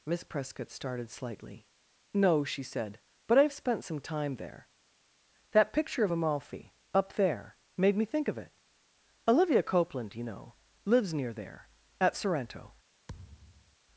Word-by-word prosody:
Miss 170 +3 -2
Prescott 135 -3 -7
started 125 -3 -6
slightly. 115 -1 -11 0.4
"No," 185 -7 +5
she 140 -1 -4
said; 110 -4 -6 0.3
"but 235 - +6
I've 285 +1 +7
spent 245 -5 -2
some 155 -3 -6
time 145 -2 -4
there." - - -13 0.8
"That 215 0 +6
picture 300 -7 +1
of 180 - 0
Amalfi, 160 -4 -3 0.2
up 195 0 +2
there, 165 - 0 0.2
made 195 +2 +4
me 220 - +3
think 300 +7 -2
of - - -1
it. - - -11 0.8
Olivia 295 +4 +6
Copeland, 160 - 0
you 120 - -7
know, 120 +1 -11 0.3
lives 210 -5 +3
near 130 -6 -3
there, 105 -4 -13 0.3
at - - +4
Sorrento." - - -4
165 Hz, 140 wpm, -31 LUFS, 130-215 Hz, 0.8 s, I've